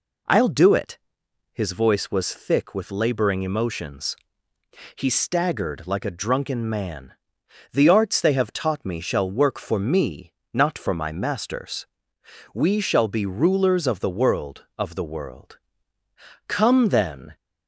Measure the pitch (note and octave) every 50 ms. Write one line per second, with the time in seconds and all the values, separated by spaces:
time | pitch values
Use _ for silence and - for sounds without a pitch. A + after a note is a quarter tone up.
0 | _ _ _ _ _ - D3 G#3 B3+ G#3+ C3 A#2 E3 G#3 F3+ - - - - _
1 | _ _ _ _ _ _ _ _ _ _ _ - A2 F2+ E2+ F#2+ A2+ A2+ G#2 G2+
2 | - - G#2 F#2+ F2+ - - - - - E3+ B2 - - - G2 F2 - G2 G2
3 | A2 A#2+ A#2+ G#2+ G#2+ G2+ F#2+ F#2+ F#2+ F#2 G2 A2 A#2 A#2 - - E2+ D2 C#2+ C#2+
4 | - - - _ _ _ _ _ _ _ _ _ _ _ _ - - - _ -
5 | - C3 - - - - - E3+ F3 F3+ D#3 G#2+ F#2 D#2 D2 C#2 D#2+ F2+ G2 G2+
6 | - G#2 F2 E2+ - A2 B2+ C#3 C#3 - C3 A#2+ A#2 A2+ A2 G#2+ G2 F2+ D#2 C#2
7 | C2 B1+ - _ _ _ _ _ _ _ - - - _ - C#3 C#3+ D#3+ F#3 G#3+
8 | A3+ G#3+ - - - D#3+ C3+ C3+ A#2+ - _ - - D#3 D#3 - _ F#2+ F2 E2
9 | F2 - - A2 G2 F#2+ G2 A2+ C#3+ C#3 - - - - A2+ G2+ G2 A#2 E3 F#3+
10 | D#3 G2 D2 C#2+ D2+ _ _ _ _ _ - A#2+ C#3 D3+ - - - A2 F#2 E2+
11 | D#2 D#2 D#2 E2+ G#2+ C#3+ C#3 - - - - - - - - - - _ _ _
12 | _ _ _ _ _ - - - - - _ A2 C3+ F#3 G#3 G#3+ G3 - - C3+
13 | A2+ G#2 G2+ A2+ G2+ G2 F#2 G2+ C#3+ F3+ F#3+ F#3+ F#3+ F#3 F#3 F3+ D3 C3+ G#2+ -
14 | - G2 F2+ G2 B2+ B2 G#2 E2+ D2 C#2+ C#2 - _ _ _ - G#2 E2+ E2+ F#2
15 | F2 D2+ D#2 D#2 D2 C2 B1 C2+ - _ - _ _ _ _ _ _ _ _ _
16 | _ _ _ _ - - - _ _ - - - G#3 A#3+ B3+ C4 A#3+ G3 C3 A2+
17 | F#2+ E2 C#2+ C2 C#2 E2+ - _ _ _ _ _ _